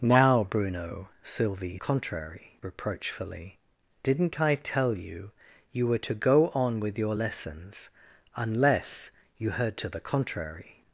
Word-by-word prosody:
Now, 125 -1 +8
Bruno," 95 -2 -4
Sylvie 95 -5 -1
contrary 90 - -4
reproachfully," 90 +4 -7 0.4
didn't 160 +4 +1
I 150 -2 +5
tell 130 -5 0
you 100 +2 -11 0.4
you 125 -1 0
were 120 -1 +2
to - - -2
go 145 +9 +6
on 125 -6 0
with 105 0 -4
your 110 -1 0
lessons, 100 -5 -4 0.5
unless 120 +3 +2 0.3
you 110 0 -2
heard 120 -2 -2
to - - -3
the - - -8
contrary 85 - -4
110 Hz, 125 wpm, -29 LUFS, 95-130 Hz, 0.5 s, Now